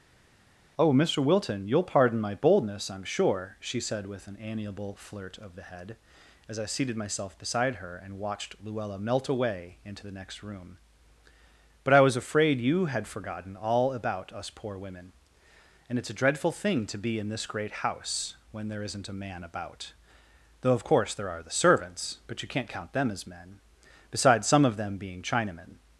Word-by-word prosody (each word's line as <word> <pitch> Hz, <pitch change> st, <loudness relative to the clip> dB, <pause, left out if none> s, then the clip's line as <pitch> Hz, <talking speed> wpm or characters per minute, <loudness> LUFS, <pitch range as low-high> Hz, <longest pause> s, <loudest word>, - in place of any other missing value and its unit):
"Oh, 160 Hz, -, +6 dB
Mister 145 Hz, +2 st, +4 dB
Wilton, 140 Hz, -, +2 dB
you'll 160 Hz, -, +4 dB
pardon 125 Hz, -9 st, +4 dB
my 105 Hz, -1 st, -3 dB
boldness, 100 Hz, +2 st, +3 dB
I'm 95 Hz, -1 st, -11 dB
sure," -, -, 0 dB
she 120 Hz, -, -4 dB
said 105 Hz, -3 st, -4 dB
with 100 Hz, 0 st, -13 dB
an 100 Hz, -, -13 dB
amiable 105 Hz, -2 st, -8 dB
flirt 95 Hz, -3 st, -14 dB
of 100 Hz, -4 st, -18 dB
the 100 Hz, -, -14 dB
head, 90 Hz, +5 st, -15 dB, 0.5 s
as 110 Hz, -, -8 dB
I 110 Hz, -, -4 dB
seated 120 Hz, -1 st, -2 dB
myself 100 Hz, -3 st, -5 dB
beside 120 Hz, +6 st, 0 dB
her 90 Hz, -1 st, -12 dB
and 95 Hz, +2 st, -14 dB
watched 105 Hz, 0 st, -7 dB
Luella 105 Hz, -2 st, -8 dB
melt 130 Hz, +7 st, -1 dB
away 100 Hz, -10 st, -2 dB
into 100 Hz, -2 st, -13 dB
the 100 Hz, -, -14 dB
next 95 Hz, -1 st, -13 dB
room; 95 Hz, -3 st, -14 dB, 1.1 s
"but 135 Hz, 0 st, +5 dB
I 140 Hz, -, +12 dB
was 135 Hz, -2 st, +6 dB
afraid 145 Hz, +2 st, +3 dB
you 160 Hz, +10 st, +2 dB
had 110 Hz, -9 st, -3 dB
forgotten 95 Hz, -2 st, -10 dB
all 120 Hz, +5 st, +2 dB
about 125 Hz, -, -5 dB
us -, -, -9 dB
poor 105 Hz, -3 st, -11 dB
women, 95 Hz, -2 st, -14 dB, 0.7 s
and 125 Hz, -, -2 dB
it's 120 Hz, -, -6 dB
a 115 Hz, -, -10 dB
dreadful 145 Hz, +5 st, +3 dB
thing 175 Hz, -, -1 dB
to 105 Hz, -, -7 dB
be 115 Hz, +2 st, -3 dB
in 105 Hz, 0 st, -5 dB
this 110 Hz, 0 st, -4 dB
great 105 Hz, -1 st, -6 dB
house -, -, -3 dB, 0.2 s
when 105 Hz, -1 st, -8 dB
there 105 Hz, -1 st, -7 dB
isn't 100 Hz, -2 st, -8 dB
a 100 Hz, -1 st, -10 dB
man 95 Hz, -3 st, -10 dB
about, 85 Hz, -, -11 dB, 0.7 s
though 125 Hz, 0 st, +4 dB
of 120 Hz, -, -4 dB
course -, -, +3 dB
there -, -, -6 dB
are 85 Hz, 0 st, -9 dB
the 80 Hz, -, -21 dB
servants, 90 Hz, +1 st, +3 dB
but -, -, -8 dB
you -, -, -12 dB
can't -, -, -3 dB
count -, -, -10 dB
them 135 Hz, -2 st, +1 dB
as 95 Hz, -3 st, -9 dB
men, 90 Hz, +2 st, -18 dB, 0.5 s
besides 105 Hz, -2 st, +6 dB
some 145 Hz, +2 st, +8 dB
of 115 Hz, -5 st, +1 dB
them 100 Hz, -3 st, -5 dB
being 95 Hz, -2 st, -11 dB
Chinamen. 100 Hz, -4 st, -3 dB
105 Hz, 190 wpm, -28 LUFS, 95-120 Hz, 1.1 s, I